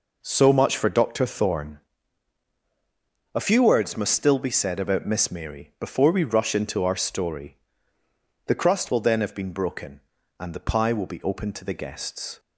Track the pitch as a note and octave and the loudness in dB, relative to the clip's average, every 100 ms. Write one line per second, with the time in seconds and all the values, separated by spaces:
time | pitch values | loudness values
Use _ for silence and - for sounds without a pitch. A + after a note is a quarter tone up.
0 | _ _ - - C3+ C3+ C3+ - G#2+ G2+ | _ _ -8 4 6 6 2 2 0 2
1 | A2+ - B2+ - G2+ E2 D2+ D2+ _ _ | 2 0 -4 0 0 0 -6 -14 _ _
2 | _ _ _ _ _ _ _ _ _ _ | _ _ _ _ _ _ _ _ _ _
3 | _ _ _ A#2+ - A#3 A#3+ B2+ G#2 - | _ _ _ -4 2 4 6 4 0 -4
4 | G#2 - D3 C#3 C3 - F#2+ F2+ F#2+ F#2+ | -2 2 2 2 0 -2 -2 -2 0 0
5 | G2+ G#2+ - F2+ D#2 C#2+ D2+ _ G#2+ - | 0 -2 -2 -4 -8 -10 -16 _ -6 4
6 | C#3+ F#3+ C#3 A2 - G#2 G#2 G2+ F#2 F#2+ | 4 4 2 0 2 -2 0 0 0 -2
7 | - - F2 D2+ C#2+ _ _ _ _ _ | -4 -4 -4 -4 -10 _ _ _ _ _
8 | _ _ _ _ - - F3 G3 - A#2+ | _ _ _ _ -4 0 2 0 0 0
9 | A2+ A2 G2+ - F#2+ F2+ F2+ - D#2 C#2+ | 2 0 -2 -4 -6 -4 -4 -4 -14 -16
10 | _ _ _ _ F2+ D#2+ - A2+ A2+ A2+ | _ _ _ _ -8 -6 -2 0 0 -2
11 | F#2 F2+ F2+ G2 G#2 G2+ F#2 F2+ C#2 C2+ | -4 -4 -4 -4 -6 -6 -8 -8 -8 -10
12 | - - - - _ | -12 -12 -14 -14 _